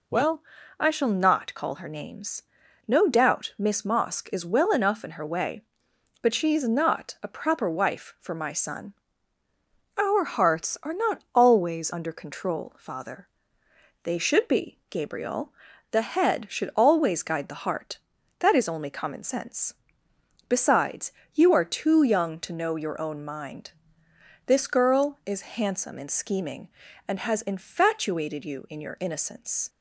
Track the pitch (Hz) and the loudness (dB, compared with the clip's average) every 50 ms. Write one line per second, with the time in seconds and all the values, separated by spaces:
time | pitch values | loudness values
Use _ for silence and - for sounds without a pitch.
0 | _ _ - 226 277 311 330 302 _ - - - - - - _ - 311 302 - | _ _ 0 2 2 2 0 -2 _ -20 -20 -20 -20 -20 -6 _ 0 0 2 2
1 | 294 233 202 185 185 190 165 104 - - - - - 151 - 147 175 151 151 151 | 0 0 2 4 6 4 4 4 0 -10 -10 -6 -6 -6 -6 -6 -10 -12 -10 -10
2 | 147 165 - - 202 - - - _ _ _ _ _ _ _ _ _ - 226 311 | -10 -12 -12 -12 -8 -8 -8 -10 _ _ _ _ _ _ _ _ _ 2 4 4
3 | 427 320 - 233 247 226 - - - - _ - 196 208 202 - - 196 - 214 | 4 6 6 6 6 6 4 2 -4 -14 _ -2 -2 -2 -2 -2 -2 -2 0 0
4 | - 175 175 - - - - 185 175 170 185 262 339 427 415 262 196 196 208 214 | 0 -2 -4 -8 -6 -6 -6 -6 -4 0 2 2 2 2 2 2 2 0 0 -2
5 | - - 160 - 156 151 165 185 160 107 76 - _ _ _ _ _ _ _ _ | -8 -14 -10 -10 -8 -6 -4 -4 -4 -4 -6 -10 _ _ _ _ _ _ _ _
6 | _ _ _ _ - 233 220 - - 311 302 311 277 226 226 269 320 311 - - | _ _ _ _ 0 0 0 2 2 2 2 2 2 0 0 2 2 2 2 0
7 | - - - _ - - - - - 311 320 320 233 175 160 170 196 156 - - | -4 -14 -14 _ -14 -14 -12 -4 -2 -2 0 0 0 -2 0 2 0 0 0 -4
8 | - - - _ - - 160 165 156 147 156 - - 156 147 - - 202 - _ | -12 -20 -20 _ -10 -10 -6 -6 -6 -4 -4 -4 -4 -4 -6 -10 -12 -16 -18 _
9 | _ _ _ _ _ _ _ _ _ _ _ _ _ _ _ _ _ _ _ - | _ _ _ _ _ _ _ _ _ _ _ _ _ _ _ _ _ _ _ -2
10 | 415 392 403 415 320 - - - 190 170 160 165 - - - - - 285 330 381 | 0 2 2 0 0 -2 0 2 4 4 4 2 -2 -6 -8 -6 -8 -8 -4 -2
11 | 453 453 - - _ _ _ 247 247 247 233 202 175 170 165 165 160 - - 170 | -2 -2 -4 -4 _ _ _ 6 8 8 8 6 4 -2 -4 -4 -6 -6 -6 -6
12 | 165 165 156 - - 147 - - - 190 165 156 - - _ _ - - 139 131 | -8 -8 -10 -10 -14 -14 -12 -6 -4 -4 -2 -4 -6 -10 _ _ -14 -12 -12 -10
13 | 127 - 131 - 185 _ _ _ _ _ _ _ _ _ _ _ _ _ _ _ | -10 -12 -14 -16 -18 _ _ _ _ _ _ _ _ _ _ _ _ _ _ _
14 | _ 170 175 170 - - 285 427 - _ 277 - - - _ _ _ _ - 180 | _ -4 -2 0 0 4 4 2 4 _ 2 2 2 -4 _ _ _ _ -6 -6
15 | 156 - - - - - - - 294 - _ _ - - - _ _ _ - 220 | -6 -6 -6 -8 -6 -4 -4 -4 -6 -6 _ _ -20 -20 -20 _ _ _ -2 -2
16 | 226 - - 370 359 226 - - 214 - - - 196 - - - 226 277 330 311 | 0 0 0 2 2 2 2 0 -4 -10 -6 -6 -6 -2 2 6 6 6 6 6
17 | 320 214 175 160 - - 160 147 143 - 147 - - 190 160 - - _ - _ | 2 0 0 -2 -2 -2 -4 -4 -4 -8 -12 -6 -4 -4 -4 -4 -6 _ -18 _
18 | _ _ _ _ _ _ _ _ - 381 403 269 - - 165 156 151 143 - - | _ _ _ _ _ _ _ _ 2 4 4 4 2 0 -4 -6 -6 -8 -8 -6
19 | - 151 - - - - - - - - - - - - - _ _ _ _ _ | -8 -8 -8 -8 -8 -6 -6 -6 -8 -6 -6 -6 -6 -6 -8 _ _ _ _ _
20 | _ _ _ _ _ _ _ _ _ _ 247 240 - - 247 180 143 - - - | _ _ _ _ _ _ _ _ _ _ 2 4 4 6 4 4 2 0 -6 -8
21 | - - _ _ _ _ _ - 330 359 330 - 165 - - - - 311 320 320 | -10 -10 _ _ _ _ _ 6 6 8 8 6 4 0 -6 -2 2 4 4 6
22 | 294 240 214 185 170 165 160 160 - - 170 165 165 165 160 160 151 156 151 156 | 6 4 4 2 2 0 -4 -8 -8 -8 -6 -4 -2 -2 -2 -2 -4 -6 -4 -4
23 | 160 156 151 147 147 147 151 151 147 131 139 - - - _ _ _ _ _ _ | -6 -6 -6 -8 -10 -10 -10 -10 -10 -10 -12 -14 -18 -20 _ _ _ _ _ _
24 | _ _ _ _ - - - _ _ - 254 269 - - - 247 247 254 262 269 | _ _ _ _ -20 -20 -20 _ _ 2 4 4 4 0 2 2 4 4 4 4
25 | 285 294 277 _ _ 208 202 190 - - - 233 220 196 185 - - - - 127 | 2 0 -4 _ _ -6 -6 -6 -8 -10 -6 -4 -2 -2 -2 -4 -6 -6 -10 -12
26 | 139 143 - - - - 202 190 180 143 127 - - - _ _ - - - - | -8 -4 -4 -4 -2 -2 -4 -2 -2 -6 -8 -10 -14 -18 _ _ -20 -20 -20 -14
27 | _ - 196 190 - 233 220 214 - 202 196 185 - - - - 359 427 427 - | _ -6 -6 -6 -2 -2 -2 -2 -2 -6 -6 -6 -8 -10 0 2 2 2 2 0
28 | - - 180 165 151 151 151 147 - 151 139 131 - _ 156 151 151 - - _ | -4 -2 -2 -2 -4 -4 -6 -8 -6 -8 -8 -8 -10 _ -12 -10 -8 -10 -8 _
29 | - 175 160 - - - - - _ - - - - - _ _ | -6 -4 -2 -2 -4 -4 -6 -10 _ -4 -4 -4 -4 -6 _ _